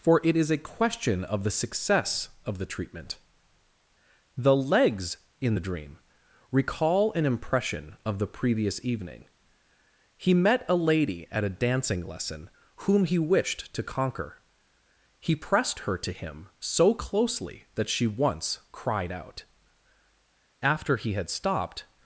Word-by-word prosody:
For 165 -1 +7
it 165 0 +4
is 160 -1 +3
a 155 -1 0
question 230 - 0
of 100 +1 -3
the 105 - 0
success - - +1
of 105 - -5
the 95 - -5
treatment. - - -8 1.2
The 135 +2 +6
legs 105 -9 +3 0.2
in 115 -5 +1
the 100 -3 -2
dream 75 -6 -8 0.5
recall 165 +10 +3
an 165 -3 +1
impression 115 - -1
of 110 -2 -3
the 105 - 0
previous 110 -1 -1
evening. 115 -8 -5 0.9
He 185 0 +3
met 205 +8 +4
a 180 - +5
lady 155 - +2
at 110 -1 -1
a 95 -3 -4
dancing 120 -7 0
lesson 80 -1 -8 0.3
whom 200 -1 +4
he 180 +1 +1
wished 165 +3 +1
to - - -5
conquer; 130 -1 -4 0.8
he - - +1
pressed - - +1
her - - 0
to - - -5
him 80 +4 -12
so 170 +6 +5
closely 230 +2 -2
that 110 - -2
she 115 -4 +1
once - - 0
cried 95 -4 -3
out. 90 - -11 1.2
After 140 -1 +2
he 110 -1 -3
had 95 -5 -4
stopped - - -2
125 Hz, 140 wpm, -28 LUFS, 100-165 Hz, 1.2 s, For